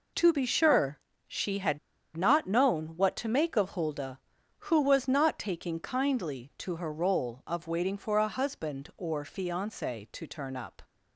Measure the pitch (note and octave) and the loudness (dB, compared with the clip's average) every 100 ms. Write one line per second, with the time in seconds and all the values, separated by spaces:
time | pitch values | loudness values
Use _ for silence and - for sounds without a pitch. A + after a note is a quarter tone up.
0 | _ - F4 D4 B3 - D#4+ A#3+ C#3 D3 | _ 4 4 4 0 4 6 6 2 -4
1 | _ _ _ - - G3 F#3 D3 _ _ | _ _ _ -6 -4 -2 -2 -2 _ _
2 | _ D#3+ F#3+ D4+ F#3+ G#3+ C#4 D#3+ D#3 E3 | _ 0 2 2 2 2 4 2 -4 0
3 | F#3+ - A3 B3 E4 A#3+ F3+ - D#3 D3 | 0 0 -2 0 2 0 0 -2 -2 -2
4 | C3+ B2+ _ _ _ _ - D#4+ C#4 C#4 | -8 -8 _ _ _ _ 2 2 4 2
5 | C4 C#4 D#4 - G#3+ E3+ F3 E3 - B3+ | 4 2 2 0 -6 -4 -4 -6 -4 0
6 | C#4 B3+ E3+ C3+ B2+ - - E3 E3 D3+ | 0 0 -2 -6 -10 -10 -6 -4 -4 0
7 | F3+ F3+ B2 B2 - E3+ E3 E3+ F3+ G3 | 2 2 0 -6 -6 -6 -2 -2 0 -2
8 | - G#3 G#3+ B3+ C4+ - D#3 C#3 C#3 - | 0 0 2 0 -4 -2 -6 -6 -10 -8
9 | E3 D3+ D3 - F3+ F3 G#3 - C#3 A#2 | -4 -4 -4 -6 -4 -2 -4 -4 -4 -4
10 | G#2+ - D#3+ - C3+ C3 G#2+ - - _ | -10 -12 -10 -8 -6 -6 -8 -12 -20 _
11 | _ | _